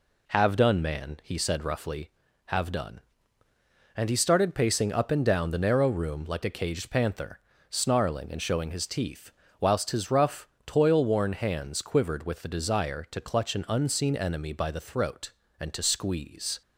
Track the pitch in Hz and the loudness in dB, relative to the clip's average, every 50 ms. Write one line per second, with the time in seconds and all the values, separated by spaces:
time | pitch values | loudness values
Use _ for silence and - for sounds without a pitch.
0 | _ _ _ _ _ _ - 104 104 104 98 107 120 120 107 90 80 78 76 69 | _ _ _ _ _ _ 2 4 4 4 4 4 4 6 4 4 2 0 -2 -4
1 | 67 71 76 - _ - 92 80 - - 85 78 73 73 76 - - 82 76 76 | -6 -10 -12 -14 _ -6 -4 -4 -2 -2 -2 -2 -2 -4 -4 -4 -6 -6 -6 -6
2 | - - _ _ _ _ _ _ _ - 92 95 87 85 85 82 62 53 58 - | -8 -12 _ _ _ _ _ _ _ -2 -2 -2 -2 -2 -4 -6 -6 -8 -14 -18
3 | _ _ _ _ _ _ _ _ _ _ _ _ _ _ _ _ _ _ _ - | _ _ _ _ _ _ _ _ _ _ _ _ _ _ _ _ _ _ _ -2
4 | 113 107 123 117 - - 170 180 196 180 - - 123 113 - - 113 104 - 120 | 0 0 2 0 4 4 4 4 4 0 2 0 2 2 2 2 0 0 2 0
5 | 120 - 151 147 131 113 95 87 82 82 82 87 92 101 120 131 139 135 107 85 | 0 0 0 2 4 4 4 4 2 0 0 0 2 2 4 4 4 2 2 0
6 | 82 78 73 73 80 82 85 85 - 104 - - 98 85 85 87 - - - 127 | -2 -2 -4 -6 -6 -6 -6 -4 -4 -6 -4 -2 -4 -4 -4 -6 -8 -2 0 2
7 | 120 107 92 - 69 - - - _ _ _ _ _ _ - - - 131 123 123 | 2 2 0 -4 -10 -10 -12 -20 _ _ _ _ _ _ -4 -2 0 2 4 4
8 | 110 87 76 69 69 - 76 82 - - 92 82 82 78 80 87 - - - 151 | 2 2 0 -4 -8 -8 -8 -6 -2 0 0 0 0 -2 -4 -6 -6 -6 -4 -4
9 | 120 73 - - - - _ _ _ _ _ _ - 95 104 101 - - - 117 | -4 -4 -6 -12 -20 -20 _ _ _ _ _ _ 4 4 4 2 0 -2 -2 -4
10 | 101 - 131 139 147 143 - - - _ _ _ _ - - 151 151 156 160 160 | -2 2 4 4 4 2 0 -10 -20 _ _ _ _ 0 4 4 6 6 6 4
11 | 135 110 110 104 101 98 95 - 117 107 87 76 71 71 - - - - - 147 | 4 4 2 2 2 0 0 -2 -2 -2 -2 -2 -4 -6 -8 -8 -8 2 2 2
12 | 113 85 78 71 76 85 80 - - 85 87 85 80 104 110 107 80 73 69 73 | 2 2 -4 -4 -4 -6 -6 -6 -6 -6 -4 -4 0 0 0 0 0 -2 -4 -8
13 | 78 _ - 98 - - - 113 110 - - 98 95 - 110 123 147 139 - - | -10 _ -10 -10 -8 0 0 0 0 0 -4 -4 -2 0 0 0 0 0 0 0
14 | 143 139 139 - 95 90 82 78 76 78 73 - 82 80 76 80 - - - 127 | 0 0 0 0 -2 -2 -2 -2 -4 -6 -4 -4 -4 -4 -4 -6 -10 -6 -2 -2
15 | 107 73 - - - - _ _ _ _ _ _ - 80 - - 85 - - - | -2 -2 -4 -10 -16 -18 _ _ _ _ _ _ -10 -8 -6 -4 -2 -2 -2 0
16 | - 98 92 80 69 - - - - - - - _ _ _ | -2 -2 -2 -2 -4 -8 -14 -10 -8 -8 -8 -8 _ _ _